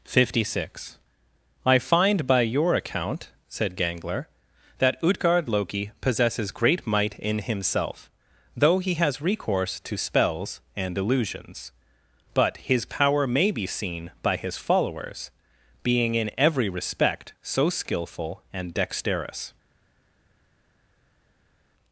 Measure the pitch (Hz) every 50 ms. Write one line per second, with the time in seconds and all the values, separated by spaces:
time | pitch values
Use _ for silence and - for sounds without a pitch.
0 | _ - - 127 127 - - 117 107 - - 98 80 - - - - - - _
1 | _ _ _ _ _ _ _ _ _ _ _ _ _ 131 131 127 - - 170 170
2 | 185 202 208 180 139 127 135 127 120 113 113 139 160 180 147 98 - - - 90
3 | 82 95 135 175 - - _ _ _ _ - - 110 95 90 95 90 85 87 85
4 | 82 87 90 120 147 _ _ _ _ _ _ _ _ _ _ _ 131 127 123 -
5 | - 170 196 - - 170 175 175 160 135 107 104 98 - - 98 101 101 - _
6 | - 131 117 - 123 117 - - 107 98 - - 117 123 170 - - 110 107 104
7 | 104 107 - - - 107 107 107 98 - 110 98 95 - - 101 85 - - -
8 | - _ _ _ _ _ _ _ _ _ _ 120 139 156 180 190 175 185 175 147
9 | 175 151 131 - 143 175 220 - - - 101 92 92 - - - _ - 107 95
10 | - - - 139 113 87 80 80 95 - - - _ _ _ 101 92 92 87 98
11 | 95 107 131 131 113 - - - - - 104 - - - _ _ _ _ _ _
12 | _ _ _ _ _ _ - 135 117 95 - - - - 131 120 - - - -
13 | 143 143 147 147 143 123 120 135 175 214 175 123 95 - - - 107 90 85 82
14 | 82 82 - _ - 104 92 92 - 92 - - - - 180 196 151 98 80 80
15 | - - - - - - _ _ _ _ _ _ _ _ _ _ _ 123 123 123
16 | 117 117 117 117 110 107 - - 139 160 156 139 113 101 90 90 - - - -
17 | 151 110 82 - - - - _ _ - - 135 139 175 - - - - 104 87
18 | 85 - - - 82 80 82 - _ _ - 95 92 87 85 101 92 - - -
19 | - 107 95 87 76 - - - - - _ _ _ _ _ _ _ _ _ _
20 | _ _ _ _ _ _ _ _ _ _ _ _ _ _ _ _ _ _ _ _
21 | _ _ _ _ _ _ _ _ _ _ _ _ _ _ _ _ _ _